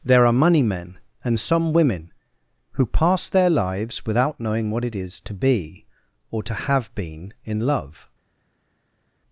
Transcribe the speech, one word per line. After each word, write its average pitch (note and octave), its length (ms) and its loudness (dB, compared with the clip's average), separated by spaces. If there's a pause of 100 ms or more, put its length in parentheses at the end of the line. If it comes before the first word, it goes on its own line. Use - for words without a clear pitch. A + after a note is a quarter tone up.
There B2 220 4
are A#2+ 80 4
money D3+ 300 4
men, F2+ 360 -4 (240)
and A#2 160 0
some E3 340 0
women, A2 380 0 (600)
who B2+ 140 0
pass F3+ 440 2
their F#3 200 2
lives G#2 560 -2
without A#2+ 340 0
knowing A2 320 -2
what A#2 140 -2
it A2+ 100 -6
is F#2 260 -4
to - 120 -8
be F#2+ 520 -2 (440)
or A2 140 -4
to - 100 0
have C3+ 420 -2
been E2 380 -8 (100)
in G#2+ 180 -4
love. A2 480 -4 (1200)